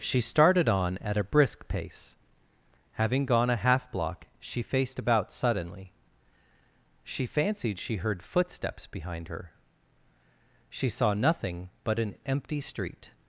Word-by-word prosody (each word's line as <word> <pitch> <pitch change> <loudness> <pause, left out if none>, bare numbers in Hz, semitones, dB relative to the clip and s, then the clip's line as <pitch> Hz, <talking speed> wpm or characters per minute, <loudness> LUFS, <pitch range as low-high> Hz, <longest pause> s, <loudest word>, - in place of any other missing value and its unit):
She 130 - +2
started 155 +9 +6
on 95 -4 +2
at 105 0 -2
a 105 - +2
brisk 145 +8 +3
pace. - - -5 0.8
Having 130 +5 +1
gone 120 0 +4
a - - +4
half 125 +2 +2
block 85 -2 -4
she 120 - -4
faced 130 +1 -1
about 115 -5 +2
suddenly; 95 -5 -2 1.1
she 130 - -3
fancied 150 - 0
she 110 +3 -3
heard 95 -1 -3
footsteps 180 - -2
behind 85 0 -8
her. 80 +1 -9 1.2
She - - -1
saw 105 - +3
nothing 95 - 0
but 110 +1 0
an 110 -3 -2
empty 145 +2 -2
street. - - -7
115 Hz, 135 wpm, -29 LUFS, 95-130 Hz, 1.2 s, started